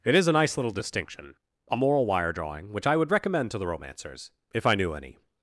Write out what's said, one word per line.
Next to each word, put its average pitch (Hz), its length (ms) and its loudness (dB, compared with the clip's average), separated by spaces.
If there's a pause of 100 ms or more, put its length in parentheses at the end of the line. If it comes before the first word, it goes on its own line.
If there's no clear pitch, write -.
It 127 120 2
is 165 120 4
a 170 40 4
nice 156 260 2
little 120 140 -2
distinction 85 640 -8 (360)
a 120 60 2
moral 135 280 4
wire 90 260 2
drawing 80 400 -6
which 104 160 -2
I 147 80 4
would 160 160 2
recommend 180 400 0
to 117 60 -6
the 95 100 -2
romancers 71 640 -10 (220)
if 113 120 -2
I 113 100 6
knew 92 180 0
any." 69 240 -12 (260)